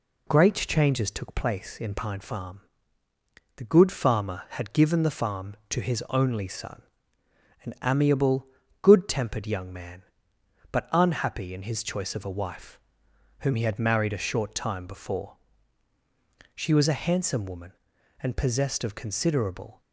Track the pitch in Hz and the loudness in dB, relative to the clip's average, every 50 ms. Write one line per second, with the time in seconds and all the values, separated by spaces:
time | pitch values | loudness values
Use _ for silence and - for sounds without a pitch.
0 | _ _ _ _ _ _ - 151 170 214 208 - - - - 160 147 143 135 - | _ _ _ _ _ _ 6 6 6 6 4 0 -6 0 2 2 4 4 2 0
1 | 107 - - - - - - - - 123 104 92 - - - - 117 104 101 - | -2 -4 -4 -8 -10 -6 -6 -2 -2 -2 -4 -4 -8 -12 -10 -8 -6 -6 -4 -4
2 | - 110 101 95 - - 123 98 92 90 92 98 _ _ _ _ _ _ _ _ | -6 -6 -6 -8 -8 -8 -8 -8 -8 -10 -12 -16 _ _ _ _ _ _ _ _
3 | _ _ _ _ _ _ _ - _ _ _ - 120 - - 165 190 190 - - | _ _ _ _ _ _ _ -20 _ _ _ -14 -6 4 8 8 8 8 4 0
4 | - 135 117 107 101 98 90 90 - - - - 117 - - 147 156 151 170 165 | 2 2 2 2 0 -4 -6 -8 -10 -12 -8 -8 -8 -2 2 2 4 4 4 0
5 | 160 156 - - 120 107 101 95 95 101 101 _ _ _ - 120 98 127 123 110 | 0 0 0 -2 -2 -2 -2 -4 -8 -10 -14 _ _ _ -6 -4 -2 -2 -4 -4
6 | - - - 131 135 131 117 107 98 92 - - - - - - _ _ _ _ | -4 -2 2 2 2 2 2 -2 -4 -6 -8 -10 -12 -14 -16 -16 _ _ _ _
7 | _ _ _ _ _ _ _ _ _ _ _ _ - 120 - - - 127 135 143 | _ _ _ _ _ _ _ _ _ _ _ _ -12 -12 -10 -6 -2 0 2 2
8 | 147 143 143 131 139 135 131 135 - _ _ _ _ _ _ _ - 190 208 190 | 4 4 4 4 4 2 2 0 -2 _ _ _ _ _ _ _ 8 8 8 8
9 | 175 - - 135 123 110 - 120 101 104 104 92 92 92 92 90 87 87 87 92 | 8 -2 -4 -4 -4 -4 -4 -6 -4 -4 -4 -4 -4 -8 -12 -12 -12 -14 -16 -18
10 | _ _ _ _ _ _ _ _ _ _ _ _ - - - 127 - - - 170 | _ _ _ _ _ _ _ _ _ _ _ _ -20 -4 -4 -4 -2 0 2 4
11 | 180 180 151 - - 127 - - 98 90 92 95 95 110 113 - - - - 104 | 4 4 2 0 -2 -4 -4 -6 -8 -8 -8 -8 -6 -6 -6 -4 -6 -6 -6 -6
12 | 98 - - 107 - 101 92 101 98 90 - - - - - _ _ _ _ _ | -6 -4 -6 -6 -6 -6 -4 -4 -4 -6 -6 -12 -16 -20 -20 _ _ _ _ _
13 | _ _ _ _ _ _ _ _ - 139 123 113 113 110 104 - 113 113 113 110 | _ _ _ _ _ _ _ _ -2 -2 0 2 0 -2 -2 0 0 2 2 2
14 | 107 104 101 92 - - - 120 107 101 - - - 117 98 92 92 92 95 - | 0 0 -2 -4 -6 -2 -2 -2 -2 -2 -6 -6 -4 -4 -4 -6 -8 -12 -14 -12
15 | - - 98 92 92 - - _ _ _ _ _ _ _ _ _ _ _ _ _ | -6 -6 -4 -4 -6 -10 -16 _ _ _ _ _ _ _ _ _ _ _ _ _
16 | _ _ _ _ _ _ _ _ - _ _ - - - 156 147 143 156 143 - | _ _ _ _ _ _ _ _ -20 _ _ -8 0 4 4 4 6 4 0 0
17 | - 165 175 185 180 - - 120 101 95 92 85 87 87 _ _ _ _ _ _ | 0 0 0 0 0 -2 -2 -4 -4 -6 -8 -10 -12 -16 _ _ _ _ _ _
18 | _ _ _ _ - 131 117 - - 131 117 127 139 131 - - - 113 - - | _ _ _ _ -6 -4 -2 0 0 0 0 0 -2 -2 -2 -4 -6 -6 -6 -8
19 | - 107 - - - 170 151 135 110 95 90 - 98 - - _ _ _ | -8 -6 -6 -2 0 0 0 2 -2 -2 -4 -8 -14 -14 -16 _ _ _